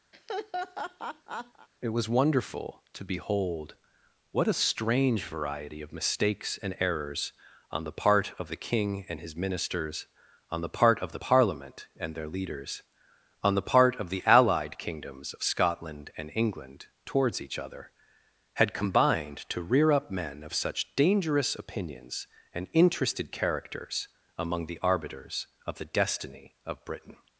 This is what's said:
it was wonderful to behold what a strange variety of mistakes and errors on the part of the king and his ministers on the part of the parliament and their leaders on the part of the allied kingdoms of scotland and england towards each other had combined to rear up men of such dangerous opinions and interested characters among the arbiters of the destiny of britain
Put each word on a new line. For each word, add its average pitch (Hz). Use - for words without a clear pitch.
it 113
was 110
wonderful 135
to -
behold 90
what 165
a 175
strange 117
variety 73
of 76
mistakes -
and 95
errors 76
on 80
the 78
part 104
of 87
the 82
king 101
and 80
his 80
ministers 87
on 82
the 85
part 117
of 87
the -
parliament 92
and 80
their 78
leaders 80
on 98
the 98
part 127
of 95
the 92
allied 98
kingdoms 71
of -
scotland 80
and 78
england 78
towards 135
each -
other 67
had 110
combined 95
to -
rear 135
up 139
men 78
of 78
such -
dangerous 160
opinions 65
and 87
interested 160
characters -
among 85
the 82
arbiters 78
of -
the 76
destiny 71
of 80
britain 76